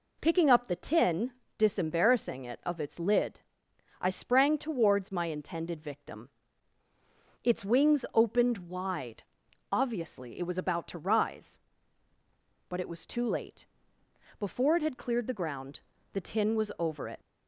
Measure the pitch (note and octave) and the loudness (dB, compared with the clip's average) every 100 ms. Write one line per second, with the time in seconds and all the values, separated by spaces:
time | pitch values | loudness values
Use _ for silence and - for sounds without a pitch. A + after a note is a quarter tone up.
0 | _ _ D#4+ E4+ D4+ A#3+ - F3 - E4+ | _ _ 2 4 6 4 2 -6 0 2
1 | G3+ E3 B3 _ _ - G#3 - D#3+ E3 | 2 2 -4 _ _ 0 0 2 0 2
2 | G3+ B3 - C3+ B2 A#2+ - E3+ D3 - | 4 4 0 -6 -8 -6 -6 -4 -6 -4
3 | F3 G#3 A#2+ - _ _ _ _ _ _ | 2 2 0 -8 _ _ _ _ _ _
4 | F#3+ F#3+ - B3+ C#4 D4+ D#4 C4+ G#3+ G3+ | -2 -2 0 2 4 2 -2 2 4 4
5 | F#3+ F#3 E3+ D3+ - E3+ E3 D#3+ D3+ C#3 | 0 -4 -2 -4 -6 -6 -4 -6 -8 -10
6 | - A2 B2+ _ _ _ _ _ _ _ | -12 -12 -14 _ _ _ _ _ _ _
7 | _ _ _ _ - - G3 B3 D4+ D4+ | _ _ _ _ 0 0 2 4 4 2
8 | - - A3+ A#3+ B3 G#3 F3 F3+ F#3+ E3+ | 2 2 4 2 2 0 -6 -6 -2 -4
9 | B2 - _ _ _ _ _ G#3 C4 G#3+ | -6 -10 _ _ _ _ _ 0 0 -2
10 | D#3+ - B2+ A2 F3 F3+ E3+ E3+ - E3 | -4 -6 -10 -6 -2 -2 0 -2 -4 -6
11 | E3 A3 B2 C#2+ - - _ _ _ _ | 0 2 0 -4 -10 -10 _ _ _ _
12 | _ _ _ _ _ _ _ F3+ - E3 | _ _ _ _ _ _ _ -6 -4 -8
13 | - A#3+ A#3+ D#3+ F#2 - - _ _ _ | -6 -4 -2 -2 -6 -16 -20 _ _ _
14 | _ _ - - G3 - C4+ E4+ D4+ B3 | _ _ -20 -8 -8 0 2 2 0 -4
15 | - A#3+ A3 A3 E3 C#3 C3+ - _ _ | -2 -2 -2 -4 -4 -4 -8 -14 _ _
16 | _ G3 - A3 G#3 A3 G#3+ - E3 D3+ | _ -6 -2 0 2 2 -2 -2 -2 -2
17 | A#2 A2+ _ _ | -8 -8 _ _